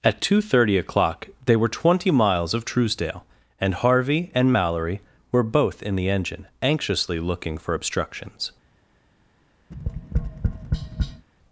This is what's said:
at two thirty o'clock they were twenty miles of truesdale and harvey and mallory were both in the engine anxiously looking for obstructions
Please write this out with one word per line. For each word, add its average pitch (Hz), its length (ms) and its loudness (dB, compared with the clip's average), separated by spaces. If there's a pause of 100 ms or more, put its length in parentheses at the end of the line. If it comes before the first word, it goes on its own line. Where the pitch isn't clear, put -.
at 113 160 2
two 208 220 2
thirty 117 380 4
o'clock 85 500 0 (160)
they 117 100 6
were 110 140 2
twenty 175 400 2
miles 101 460 2
of 117 100 -6
truesdale - 580 -2 (360)
and 95 160 0
harvey 127 580 2
and 127 180 4
mallory 85 520 0 (280)
were 123 140 2
both 113 380 0
in 101 140 -2
the 92 120 0
engine 95 400 -2 (140)
anxiously 104 580 -2
looking 85 380 -2
for - 160 -4
obstructions - 800 -6 (3000)